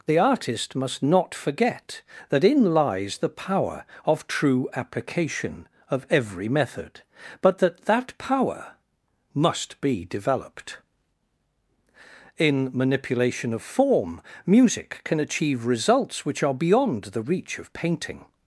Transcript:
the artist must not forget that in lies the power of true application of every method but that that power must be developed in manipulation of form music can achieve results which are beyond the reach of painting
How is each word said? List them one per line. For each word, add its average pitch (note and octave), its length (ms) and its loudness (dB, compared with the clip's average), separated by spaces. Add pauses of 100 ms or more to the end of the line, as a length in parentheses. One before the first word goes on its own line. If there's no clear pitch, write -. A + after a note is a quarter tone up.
the D#3 120 2
artist F3+ 580 0
must C3 280 -4
not E3 320 2
forget - 640 -4 (280)
that C#3+ 140 4
in A3 300 6
lies G2+ 460 0
the E3 100 0
power C#3 560 -4 (200)
of D#3 220 0
true C3 460 0
application A#2+ 920 -6 (220)
of - 200 -2
every G#2+ 400 0
method A#2+ 520 -2 (400)
but F#3 180 4
that F3 240 0
that A#3+ 360 -2
power A#3+ 580 -4 (580)
must - 480 -2
be A2 240 -2
developed - 720 -6 (1600)
in C3+ 360 2
manipulation B2+ 800 0
of A2 80 -6
form C#3 600 0 (240)
music G#3+ 580 4
can D#3+ 160 -2
achieve C#3 460 -2
results B2+ 600 0
which C#3+ 160 -4
are C#3+ 120 2
beyond E3+ 520 2
the G#2 160 -6
reach D3+ 380 -6
of - 140 -18
painting - 520 -4 (200)